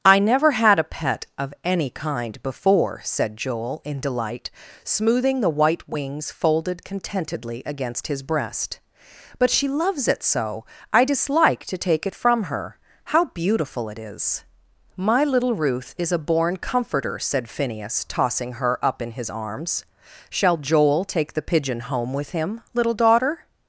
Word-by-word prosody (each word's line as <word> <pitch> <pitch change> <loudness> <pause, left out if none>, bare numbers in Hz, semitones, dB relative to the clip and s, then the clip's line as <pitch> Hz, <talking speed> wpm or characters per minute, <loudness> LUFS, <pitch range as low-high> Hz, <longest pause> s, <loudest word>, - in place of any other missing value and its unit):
"I 195 0 +10
never 260 +10 +5
had 220 - +6
a - - +4
pet 155 -3 -3
of 140 0 -5
any 170 -7 0
kind 120 -7 -5
before," 180 +8 +2
said 110 0 -1
Joel, 120 +3 -4
in 145 -1 -6
delight, 120 -4 -4 0.3
smoothing 250 +4 +2
the 185 - +3
white 155 +1 +2
wings 145 0 -5
folded 165 +3 0
contentedly 165 - -6
against 130 -5 -4
his 140 -3 -4
breast. 155 +2 -2 0.6
"But 250 -1 +4
she 280 - +4
loves 295 0 0
it - - +1
so, - - 0 0.3
I 250 - +7
dislike 285 +3 +3
to 185 - -4
take 170 -1 0
it 195 - -3
from 240 -2 +3
her. - - -6 0.3
How 330 +3 +4
beautiful 165 - -2
it 110 +2 -11
is!" 110 -2 -3 0.5
"My 225 +10 +3
little 250 -3 +2
Ruth 130 - -2
is 175 0 -1
a 165 -3 -1
born 165 +3 +1
comforter," 185 - -2
said 130 -5 -1
Phineas, 115 -5 -3
tossing 125 0 -1
her 125 0 -1
up - - +1
in 120 0 -5
his 120 -1 -6
arms. 110 +9 -4 0.5
"Shall 180 -3 +3
Joel 150 +2 +3
take 165 -6 -2
the 155 - -1
pigeon 135 -8 0
home 125 0 -3
with 145 +1 -4
him, 190 +7 -3
little 235 -1 +1
daughter?" 235 +7 +4
160 Hz, 160 wpm, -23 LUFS, 130-215 Hz, 0.6 s, I